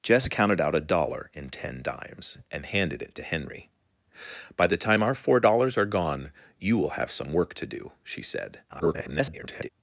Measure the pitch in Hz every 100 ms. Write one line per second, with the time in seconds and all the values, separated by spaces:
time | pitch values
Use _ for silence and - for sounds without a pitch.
0 | - - - - 104 92 76 78 78 87
1 | 65 62 - 76 67 - - 64 65 -
2 | - - - - - 73 73 101 87 -
3 | - - - 82 65 - - _ _ _
4 | _ - - - - - 87 87 110 107
5 | 107 131 - 127 113 113 131 120 101 104
6 | 82 69 69 - - _ 95 113 90 -
7 | - - 67 80 85 - - - - _
8 | - - - - - - _ - - -
9 | - 71 - 80 - - - _